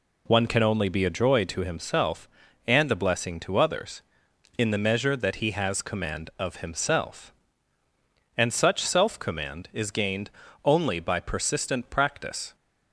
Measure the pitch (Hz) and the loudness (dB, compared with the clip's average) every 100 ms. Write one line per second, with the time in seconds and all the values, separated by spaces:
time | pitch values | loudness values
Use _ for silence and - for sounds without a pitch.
0 | _ _ - 113 113 117 110 110 101 92 | _ _ 4 4 6 4 4 4 2 2
1 | 92 82 120 131 92 - 90 82 - 170 | 0 2 2 2 0 -4 -6 -6 -2 0
2 | 95 82 - _ - _ - 127 151 95 | 0 -2 -12 _ -20 _ 2 2 4 2
3 | 95 87 95 85 - 98 156 55 - - | 2 0 -4 -8 -2 0 2 0 -10 -16
4 | _ _ _ _ _ - 113 104 107 117 | _ _ _ _ _ -2 0 2 2 2
5 | 135 139 98 - 113 104 98 101 - 101 | 0 0 -2 -2 -4 -2 -2 -4 -6 -6
6 | 82 78 80 - 92 - 87 80 - 156 | -4 -6 -10 -6 -8 -6 -10 -6 0 0
7 | - - - _ _ _ _ _ _ _ | -2 -14 -20 _ _ _ _ _ _ _
8 | _ _ _ - 117 - 160 196 - 175 | _ _ _ 0 0 4 2 2 0 2
9 | 214 - - 80 71 76 - 107 104 - | 2 0 -6 -4 -6 -10 -10 -6 -4 -2
10 | 98 95 101 - - - 143 160 151 85 | -2 -2 -8 -14 -20 -2 2 4 2 -2
11 | 82 87 - 101 - 147 - 127 - - | -2 -2 -2 -4 -2 -4 -2 -4 -2 0
12 | 139 - - - - _ _ _ _ | 0 -2 -10 -10 -12 _ _ _ _